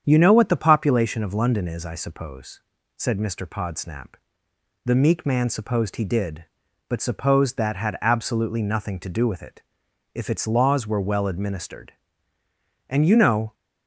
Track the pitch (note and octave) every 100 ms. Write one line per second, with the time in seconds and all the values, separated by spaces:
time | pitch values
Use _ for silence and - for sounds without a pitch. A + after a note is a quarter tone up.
0 | - D#3 F3 A3+ A3 D#3+ E3 D3+ D3 B2
1 | A#2 A#2 G#2 G#2 A#2+ A2 F2+ E2 E2 E2
2 | - - D#2+ C2 - - _ _ _ _
3 | - G2+ G#2+ - F2+ - F2 D#2+ - C#2+
4 | B1 - _ _ _ _ _ _ B2 B2
5 | D3 E3+ D3 B2+ A#2+ - - A#2+ A2 -
6 | G2+ A#2 F2+ D#2 - _ _ _ _ B2
7 | - - C#3 C#3 C3+ - G#2+ G2 A2 G2
8 | A2+ A#2 - A2+ A2+ A2+ G#2 G#2+ G#2+ F#2+
9 | G2 F2 A#2+ F#2 C#2 - _ _ _ _
10 | _ - A#2 A2 - A#2 C3 C#3+ A2 G#2+
11 | F#2+ G2+ G2+ F2+ G2+ F#2+ - A#1 B1 _
12 | _ _ _ _ _ _ _ _ _ C#3
13 | D#3 A#3 E3 G#2+ A2 _ _ _